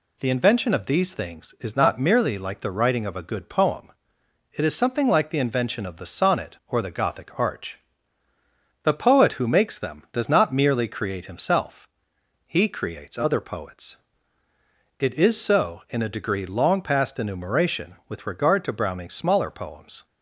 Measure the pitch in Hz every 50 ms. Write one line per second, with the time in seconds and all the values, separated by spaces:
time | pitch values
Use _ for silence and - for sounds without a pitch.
0 | _ _ _ _ - 131 131 123 - 196 233 233 - 247 196 117 101 - 139 170
1 | 180 180 - - 98 85 85 80 - - - _ - 110 113 139 135 113 - -
2 | 131 160 214 247 214 147 104 98 95 95 104 - - 113 90 101 117 127 123 120
3 | 107 101 87 92 87 - 113 98 82 _ - - 196 151 82 69 - - _ _
4 | _ _ _ _ _ _ _ _ _ _ _ - 156 156 - - 247 262 262 294
5 | 277 262 185 151 156 - - 151 127 117 113 127 120 120 - - 101 92 82 82
6 | 90 - - - 185 190 185 110 82 - - _ _ _ - 117 101 90 82 -
7 | 110 85 - - 87 - - - 123 98 - - - - - _ _ _ _ _
8 | _ _ _ _ _ _ _ _ _ _ _ _ _ _ _ _ _ 156 147 -
9 | - 247 269 277 214 135 - - 127 113 135 185 226 226 - - - 85 73 76
10 | - _ - 117 117 - 147 180 214 - 135 135 139 143 139 120 117 107 - -
11 | 110 98 95 90 85 - 87 - - - 180 151 - - - - - _ _ _
12 | _ _ _ _ _ _ _ _ _ _ - 165 214 208 - - - 87 82 76
13 | 73 - - - - 151 147 107 - - - 82 73 - - _ - - - _
14 | _ _ _ _ _ _ _ _ _ _ _ _ _ _ _ _ _ _ _ _
15 | 139 123 - 151 165 226 220 - - - 202 190 107 85 85 82 - _ - 117
16 | 113 107 101 110 - 113 101 101 92 87 92 113 135 165 190 196 190 - 143 139
17 | 135 - - - 113 104 95 90 87 92 110 143 180 165 - - 85 87 90 _
18 | _ _ 107 - - 104 92 - 143 156 190 196 - - 113 107 110 95 92 92
19 | 87 85 - - - 165 196 196 117 78 - - 90 78 78 78 - - - -
20 | _ _ _ _